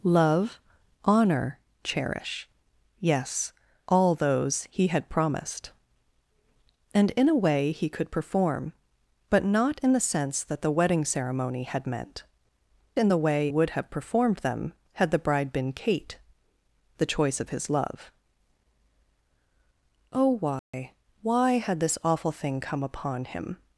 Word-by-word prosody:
"Love, 170 Hz, +3 st, +4 dB, 0.5 s
honor, 195 Hz, -, +4 dB, 0.2 s
cherish," -, -, -4 dB, 0.5 s
yes, 145 Hz, -6 st, 0 dB, 0.3 s
all 185 Hz, -2 st, +5 dB
those 140 Hz, -2 st, +1 dB
he 185 Hz, -2 st, +2 dB
had 160 Hz, -6 st, -2 dB
promised, 160 Hz, -4 st, -2 dB, 1.2 s
and 205 Hz, -1 st, +5 dB
in 260 Hz, +4 st, +5 dB
a 325 Hz, -, +4 dB
way 150 Hz, -, +3 dB
he 160 Hz, +1 st, -3 dB
could 160 Hz, +1 st, -5 dB
perform, 160 Hz, -2 st, -1 dB, 0.6 s
but 200 Hz, -2 st, +4 dB
not 225 Hz, +8 st, +2 dB
in 260 Hz, -, +5 dB
the 260 Hz, -, +5 dB
sense 140 Hz, -, 0 dB
that 150 Hz, -, -7 dB
the 155 Hz, -, +2 dB
wedding 175 Hz, 0 st, +3 dB
ceremony 130 Hz, -3 st, -2 dB
had 135 Hz, +1 st, -5 dB
meant, 130 Hz, -, -7 dB, 0.7 s
in 225 Hz, -5 st, +4 dB
the 180 Hz, -, +5 dB
way 150 Hz, -2 st, +2 dB
would 155 Hz, +3 st, +2 dB
have -, -, -5 dB
performed 225 Hz, -, +1 dB
them 135 Hz, +1 st, -4 dB, 0.2 s
had 185 Hz, -4 st, +1 dB
the 170 Hz, -, +4 dB
bride 140 Hz, -3 st, 0 dB
been 135 Hz, -2 st, -2 dB
Kate, -, -, -3 dB, 0.8 s
the -, -, +1 dB
choice 140 Hz, -3 st, +1 dB
of -, -, -6 dB
his -, -, -5 dB
love. -, -, -3 dB, 2.0 s
Oh, 265 Hz, +1 st, +4 dB
why, 135 Hz, -, -4 dB, 0.3 s
why 245 Hz, +2 st, +3 dB
had 195 Hz, -7 st, -2 dB
this 160 Hz, -1 st, +1 dB
awful 165 Hz, -1 st, +1 dB
thing 145 Hz, -3 st, -4 dB
come 140 Hz, +1 st, -5 dB
upon 135 Hz, -2 st, -6 dB
him! -, -, -9 dB
160 Hz, 135 wpm, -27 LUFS, 140-195 Hz, 2.0 s, all